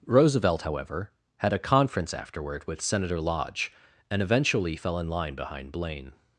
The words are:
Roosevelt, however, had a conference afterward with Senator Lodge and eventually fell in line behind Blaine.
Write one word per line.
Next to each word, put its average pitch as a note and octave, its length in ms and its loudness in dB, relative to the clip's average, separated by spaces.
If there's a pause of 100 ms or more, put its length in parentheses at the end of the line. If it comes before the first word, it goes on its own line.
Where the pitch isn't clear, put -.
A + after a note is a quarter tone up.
Roosevelt, B2 580 4
however, D2+ 480 -6 (260)
had G2+ 160 2
a - 60 -2
conference - 540 2
afterward D2 520 -8
with D#2+ 160 -8
Senator F2 380 -2
Lodge D#2+ 520 -2 (380)
and G2+ 120 0
eventually F#2+ 540 2
fell F2 240 -4
in E2+ 100 -4
line E2 280 -4
behind C2+ 360 -10
Blaine. D#2 420 -8 (240)